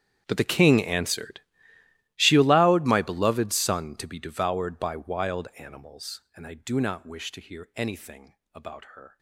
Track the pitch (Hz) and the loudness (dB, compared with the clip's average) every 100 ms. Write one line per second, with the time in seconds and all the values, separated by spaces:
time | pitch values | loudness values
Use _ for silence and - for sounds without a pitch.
0 | _ _ - 107 110 - 175 120 87 87 | _ _ -8 -4 -2 4 6 6 2 -4
1 | 87 - - - _ _ _ _ _ _ | -4 -6 -10 -18 _ _ _ _ _ _
2 | _ - - 151 139 151 175 175 139 107 | _ 0 4 6 6 6 6 4 4 2
3 | 95 87 101 117 107 - - 90 78 73 | 2 0 0 2 -2 -2 -2 -2 -4 -12
4 | 80 87 82 80 90 92 87 85 87 80 | -14 -12 -12 -4 -2 -2 -6 -6 -8 -8
5 | 76 90 95 90 87 - 71 69 71 69 | -8 -6 -4 -4 -10 -16 -18 -18 -20 -18
6 | - - _ - 82 82 95 127 117 90 | -16 -16 _ -18 -16 -16 -4 -2 -2 -4
7 | 80 80 - - - 82 87 - 113 95 | -12 -14 -14 -14 -16 -18 -14 -8 -8 -8
8 | - 69 67 _ _ 80 80 76 - - | -16 -20 -20 _ _ -18 -16 -18 -20 -20
9 | 67 _ | -20 _